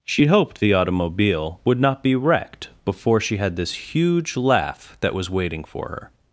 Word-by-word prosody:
She 145 - +3
hoped 190 +2 +3
the 105 -1 +4
automobile 90 -2 0
would 125 +1 +2
not 135 0 +1
be 130 -1 +3
wrecked 155 +6 0 0.2
before 115 -1 +1
she 110 0 -2
had 100 -4 -3
this 85 -1 -3
huge 170 0 -1
laugh 130 0 0
that - - -1
was 95 -1 -4
waiting 85 -4 -4
for - - -10
her. - - -12
105 Hz, 180 wpm, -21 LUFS, 90-135 Hz, 0.2 s, the